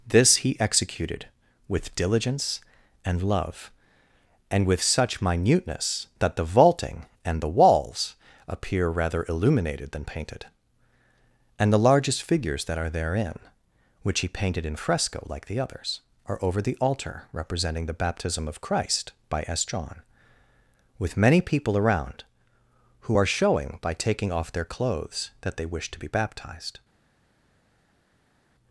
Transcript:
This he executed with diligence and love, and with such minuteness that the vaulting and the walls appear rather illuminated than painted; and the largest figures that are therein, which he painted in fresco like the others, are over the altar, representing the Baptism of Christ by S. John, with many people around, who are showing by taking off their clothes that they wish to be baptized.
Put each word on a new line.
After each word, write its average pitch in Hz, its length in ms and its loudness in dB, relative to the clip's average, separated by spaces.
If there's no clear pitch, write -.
This 120 300 8
he - 220 -2
executed - 680 -2
with - 280 -2
diligence 113 640 0
and 90 180 0
love, 90 480 -2
and 98 180 4
with 92 160 4
such - 380 2
minuteness 92 880 0
that 90 160 2
the 85 80 -2
vaulting 123 640 4
and 82 160 -2
the 80 100 -2
walls 87 680 2
appear 87 440 -2
rather 82 400 -2
illuminated 82 640 0
than 76 120 -10
painted; - 440 -12
and 104 120 6
the 107 140 6
largest 139 380 4
figures 107 420 -2
that 82 140 -4
are 80 100 -2
therein, 82 480 -2
which - 200 -2
he 90 80 -4
painted 90 360 -2
in 78 100 -4
fresco - 540 -2
like 73 180 -10
the 110 140 -4
others, - 400 -8
are - 160 -4
over 95 200 0
the 123 160 -2
altar, - 560 -4
representing 82 520 -4
the 80 80 -6
Baptism 85 540 -4
of - 140 -10
Christ - 500 -4
by 78 180 -2
S. - 200 -4
John, - 360 -8
with 90 200 -2
many 135 240 6
people 139 340 0
around, 98 480 0
who 110 160 2
are 98 100 6
showing 80 560 0
by 85 120 -2
taking 104 380 -2
off 82 200 -4
their 85 140 -4
clothes - 680 -6
that - 160 -6
they 82 80 -6
wish 82 240 -6
to - 100 -14
be 87 80 -10
baptized. - 720 -6